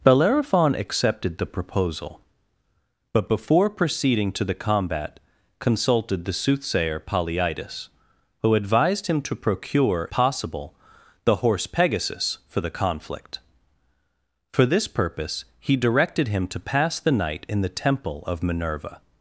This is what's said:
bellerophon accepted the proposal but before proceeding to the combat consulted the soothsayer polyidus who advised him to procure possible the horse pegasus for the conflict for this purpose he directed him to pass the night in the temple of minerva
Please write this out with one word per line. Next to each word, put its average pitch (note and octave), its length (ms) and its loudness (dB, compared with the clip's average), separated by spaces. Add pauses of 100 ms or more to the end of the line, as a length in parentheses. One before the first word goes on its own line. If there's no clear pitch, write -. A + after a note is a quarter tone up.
bellerophon E3+ 680 6
accepted - 640 -2
the G#2 80 -2
proposal E2+ 760 -4 (920)
but G#2 160 2
before D#3+ 400 2
proceeding B2+ 600 0
to - 120 -4
the F#2 120 -2
combat F2 640 -2 (400)
consulted A2 680 0
the F#2+ 80 -4
soothsayer E2+ 680 -2
polyidus E2+ 880 -4 (520)
who A2+ 140 4
advised A2+ 500 0
him D#3 160 0
to - 160 -6
procure G2+ 760 0
possible E2 680 -2 (500)
the G#2+ 120 4
horse G#2+ 300 0
pegasus - 800 -2
for - 140 -4
the E2 100 -4
conflict - 680 -6 (1080)
for C3 140 4
this E3+ 220 0
purpose - 580 -6 (140)
he C#3 180 0
directed B2 520 0
him F#2+ 180 -2
to - 120 -10
pass D3 400 -2
the D#3+ 120 2
night E2 360 0
in G2+ 140 0
the F#2 80 0
temple E2 560 -4
of E2+ 180 -4
minerva E2 600 -4 (180)